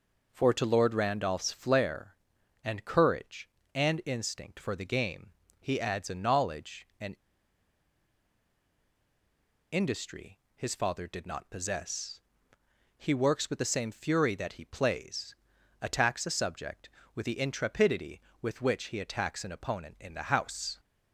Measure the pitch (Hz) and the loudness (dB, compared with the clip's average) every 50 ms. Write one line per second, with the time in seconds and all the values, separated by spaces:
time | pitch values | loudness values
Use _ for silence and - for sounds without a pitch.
0 | _ _ _ _ _ _ _ - 139 123 117 - 135 113 117 117 117 117 113 107 | _ _ _ _ _ _ _ 6 6 6 6 6 2 4 6 6 6 6 4 2
1 | 104 101 104 107 101 95 92 90 - - - - - 123 131 135 117 82 76 - | 2 2 0 0 0 0 0 0 -2 -6 -6 -6 2 4 4 6 4 2 -2 -8
2 | - 98 _ _ _ _ _ _ _ _ _ _ - 110 107 104 _ - - 170 | -12 -16 _ _ _ _ _ _ _ _ _ _ -6 -6 -6 -4 _ 2 4 6
3 | 165 135 85 - - _ - - - _ _ _ _ _ _ 135 143 151 160 151 | 6 6 4 0 -6 _ -14 -16 -16 _ _ _ _ _ _ 0 2 2 2 0
4 | - 147 127 117 110 - - - - - - - - - 101 87 95 95 127 131 | -4 -4 -4 -4 -4 -6 -6 -8 -12 -14 -16 -8 -4 -4 -4 -4 -2 0 0 0
5 | 123 95 98 98 95 - _ _ _ _ _ _ _ - 135 123 - 110 98 104 | 0 0 -4 -10 -16 -20 _ _ _ _ _ _ _ -2 -2 0 0 0 -2 -2
6 | - - 92 90 98 117 131 143 131 90 76 76 78 - - - - _ _ _ | -4 -6 -6 -2 2 4 4 4 4 2 -2 -8 -10 -12 -16 -16 -18 _ _ _
7 | 104 98 95 _ _ _ _ _ _ _ _ _ _ _ _ _ _ _ _ _ | -10 -10 -10 _ _ _ _ _ _ _ _ _ _ _ _ _ _ _ _ _
8 | _ _ _ _ _ _ _ _ _ _ _ _ _ _ _ _ _ _ _ _ | _ _ _ _ _ _ _ _ _ _ _ _ _ _ _ _ _ _ _ _
9 | _ _ _ _ _ _ _ _ _ _ _ _ _ _ - 180 202 147 110 - | _ _ _ _ _ _ _ _ _ _ _ _ _ _ 0 2 2 2 0 -2
10 | - - - - - - 98 _ _ _ _ _ - 123 - - 110 95 90 - | -4 -10 -12 -14 -14 -16 -20 _ _ _ _ _ -6 -6 -2 0 0 0 0 -2
11 | 87 85 - 90 82 90 82 67 - _ - 95 92 101 98 78 - - - - | -6 -8 -8 -10 -8 -6 -8 -8 -8 _ -10 -6 -4 -2 -2 -4 -4 -6 -8 -8
12 | - - - - _ _ _ _ _ _ _ _ _ _ _ _ _ _ _ _ | -8 -10 -12 -16 _ _ _ _ _ _ _ _ _ _ _ _ _ _ _ _
13 | - - 147 123 131 139 151 - - - 151 - 127 - - 135 117 110 - - | 0 0 2 4 4 4 4 2 0 -4 -2 -2 0 0 0 0 -2 -2 -6 -6
14 | - 147 156 165 156 120 101 92 92 85 - - 80 _ - - 135 120 90 - | -2 2 4 4 4 4 2 -2 -4 -6 -6 -10 -16 _ -2 2 2 2 2 0
15 | - - - - - - - _ _ _ _ _ _ _ _ _ - - - - | -4 -8 -8 -8 -8 -10 -18 _ _ _ _ _ _ _ _ _ -6 -4 2 4
16 | 120 120 123 - - 175 - - 113 92 - - 73 69 - _ - - _ - | 4 4 2 -2 -6 -4 -2 0 -2 -2 -2 -6 -10 -10 -10 _ -18 -20 _ -20
17 | - _ _ 113 110 117 113 - 135 139 - - 123 110 - - 214 196 123 85 | -20 _ _ -6 -4 -4 -2 -2 -2 -2 -2 -2 -4 -4 2 4 4 4 4 0
18 | 78 71 71 - _ - _ _ - 113 - - 123 131 107 - - - - 104 | -4 -10 -14 -16 _ -20 _ _ -4 -4 -4 0 2 2 2 2 -4 -8 -6 -8
19 | 92 - - 113 98 85 - - - 98 85 - - - 113 92 80 78 - _ | -6 -4 -2 -2 -2 -2 -4 -6 -8 -10 -10 -8 -4 -4 -4 -4 -6 -14 -16 _
20 | - 92 80 90 85 - 143 120 - - - - - - - - _ _ _ _ | -16 -12 -8 -8 -2 0 0 0 0 -2 -8 -8 -8 -8 -8 -10 _ _ _ _
21 | _ _ | _ _